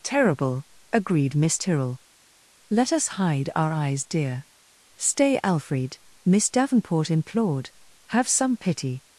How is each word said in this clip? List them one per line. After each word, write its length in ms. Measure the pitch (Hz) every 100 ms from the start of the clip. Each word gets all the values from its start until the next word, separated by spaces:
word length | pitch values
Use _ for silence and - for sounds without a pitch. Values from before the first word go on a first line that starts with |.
Terrible!" 600 | - 285 240 143 135 127 - - _
agreed 440 | 233 190 165 139
Miss 240 | 147 156 -
Tyrrell." 440 | 190 151 127 127 _ _ _ _ _ _ _
Let 220 | 214 254
us 160 | 320 - -
hide 300 | 185 143 135
our 180 | - 156
eyes, 320 | 156 143 139
dear!"" 420 | - 170 139 127 - _ _ _ _ -
Stay, 420 | - - 277 262
Alfred!" 560 | - 165 - 135 131 - - -
Miss 240 | 185 196 -
Davenport 640 | 254 269 247 - 160 156
implored," 600 | 160 - 233 214 139 - - - - -
have 200 | 226 254
some 300 | - 262 247
pity 480 | 185 156 135 131 _